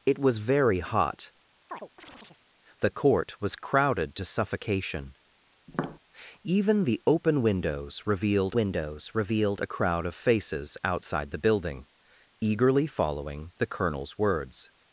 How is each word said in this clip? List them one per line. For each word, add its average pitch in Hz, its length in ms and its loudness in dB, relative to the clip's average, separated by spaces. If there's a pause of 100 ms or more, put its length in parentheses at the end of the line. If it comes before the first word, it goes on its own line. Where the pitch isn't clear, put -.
It 139 120 4
was 131 220 2
very 117 400 4
hot; 85 520 -2 (1500)
the 104 100 2
court - 500 2
was 101 160 -2
crowded 120 600 0
to 98 100 -4
suffocation; 95 880 -4 (1300)
even 202 400 2
the 120 240 2
open 151 360 2
windows 82 600 0
revealed 101 500 2
windows 90 580 -2
revealed 104 480 0
a 101 60 -4
crowd 85 380 0
of 87 80 -4
faces 92 680 0
outside 80 480 -4
the 80 60 -8
building, 80 500 0 (540)
eagerly 127 440 2
following 76 720 -4
the 120 80 0
Colonel's 73 520 -4
words. 80 560 -2 (180)